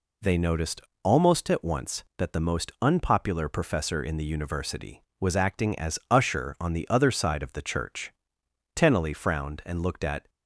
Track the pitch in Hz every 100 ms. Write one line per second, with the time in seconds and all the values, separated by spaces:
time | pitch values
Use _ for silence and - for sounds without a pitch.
0 | _ _ 98 87 85 82 80 - _ _
1 | 92 139 175 165 - 185 82 73 - -
2 | _ - 87 82 82 85 - _ 123 175
3 | - 104 - 82 78 - 80 80 - 80
4 | 65 80 76 76 73 73 - 62 52 -
5 | _ _ 95 90 95 - 107 - 80 -
6 | _ 127 123 73 65 - 87 82 - 120
7 | 139 - 85 76 78 73 - - 52 -
8 | - _ _ _ _ _ _ - 165 107
9 | 80 71 95 78 71 73 - 87 87 -
10 | 78 71 _ _